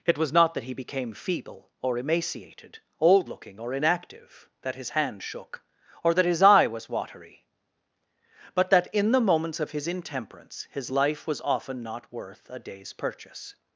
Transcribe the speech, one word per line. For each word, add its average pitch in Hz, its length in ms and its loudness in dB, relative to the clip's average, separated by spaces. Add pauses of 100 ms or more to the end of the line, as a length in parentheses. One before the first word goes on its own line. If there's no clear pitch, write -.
It 156 120 2
was 143 160 0
not 165 220 4
that 127 80 -4
he 127 100 -8
became 123 400 -6
feeble 123 560 -8 (120)
or 127 160 -2
emaciated, 131 800 -4 (200)
old 170 300 6
looking 104 320 -14
or 120 140 -6
inactive, - 760 -4 (140)
that 131 120 -6
his 127 160 -10
hand 127 320 -2
shook, - 420 -12 (400)
or 170 120 4
that 180 100 4
his 170 180 2
eye 196 240 8
was 113 220 -6
watery; 90 560 -8 (1080)
but 185 160 2
that 180 220 6
in 208 180 2
the 254 100 4
moments 165 400 2
of 147 120 -2
his 147 160 -4
intemperance 147 840 -8
his 127 200 -8
life 143 360 0
was 151 140 -4
often 131 420 -4
not 113 300 -10
worth 95 360 -12
a 127 100 -12
day's 98 340 -14
purchase. - 640 -10 (180)